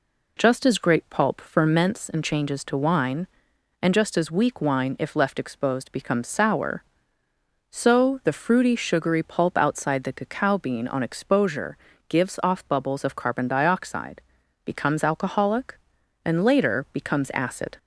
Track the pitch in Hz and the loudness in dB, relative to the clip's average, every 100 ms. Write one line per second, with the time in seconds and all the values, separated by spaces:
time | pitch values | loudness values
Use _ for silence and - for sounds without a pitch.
0 | _ _ _ - 226 247 262 190 175 160 | _ _ _ 2 2 4 2 2 2 2
1 | _ - 139 - - - 156 160 185 - | _ 0 0 -2 -2 0 4 4 2 -2
2 | - 160 151 151 143 139 - 139 151 175 | -6 -6 -2 -2 -2 -6 -4 -2 0 2
3 | 127 139 185 _ _ _ _ _ 180 190 | 0 -4 -8 _ _ _ _ _ 2 2
4 | 214 180 156 170 240 - 147 131 131 135 | 2 0 -2 0 0 0 0 0 -2 -4
5 | 156 151 135 - - - 139 131 - 135 | -2 0 0 0 -10 -4 -2 -2 -6 -10
6 | - 120 120 - 214 160 71 - _ _ | -4 -4 -2 0 2 2 -2 -8 _ _
7 | _ _ _ _ _ _ _ - 240 247 | _ _ _ _ _ _ _ 2 4 6
8 | 262 269 - 147 - 240 247 233 - 170 | 4 2 -2 -4 0 2 4 0 0 -2
9 | 165 165 160 - 175 - 147 - - 135 | 0 -2 -2 0 0 2 0 0 -2 -2
10 | 131 - 131 - 202 202 131 120 120 135 | -4 -8 -12 -2 0 0 -2 -4 -4 -4
11 | 120 - - 196 202 147 78 - _ _ | -6 -8 0 2 2 -2 -8 -12 _ _
12 | _ 160 185 - 185 185 - 139 135 139 | _ 0 0 0 -2 -2 -2 -2 -2 -4
13 | 139 - 123 120 127 131 160 185 - 85 | -4 -4 -4 -2 -2 2 2 0 -4 -10
14 | 62 76 _ _ _ _ - - 143 151 | -10 -16 _ _ _ _ -12 -4 -2 0
15 | 151 160 190 - 202 226 - - _ _ | 0 -2 -2 0 0 -2 -6 -20 _ _
16 | _ _ 170 165 214 277 139 110 - - | _ _ -2 2 4 4 2 -2 -4 -10
17 | - 147 135 - 123 - - - | -4 -2 -2 -4 -4 -6 -10 -10